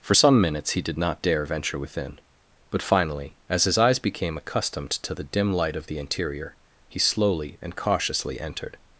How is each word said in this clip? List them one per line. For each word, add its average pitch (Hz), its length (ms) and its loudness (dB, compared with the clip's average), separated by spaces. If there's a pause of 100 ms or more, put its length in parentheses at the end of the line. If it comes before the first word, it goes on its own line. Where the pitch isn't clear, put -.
For - 140 4
some 139 280 8
minutes 76 300 0
he 92 100 0
did 76 160 -4
not 85 240 0
dare 78 220 2
venture 76 340 -4
within, 71 420 -6 (520)
but - 100 -2
finally, 76 540 0 (140)
as 90 160 2
his 90 120 2
eyes 123 220 4
became 85 380 -2
accustomed - 540 -4
to - 220 -6
the 80 120 -6
dim 101 280 0
light 82 240 0
of 82 120 -8
the 76 100 -6
interior 73 580 -6 (300)
he - 140 -8
slowly 85 640 0
and 87 140 -8
cautiously - 640 -2
entered. - 380 -8 (240)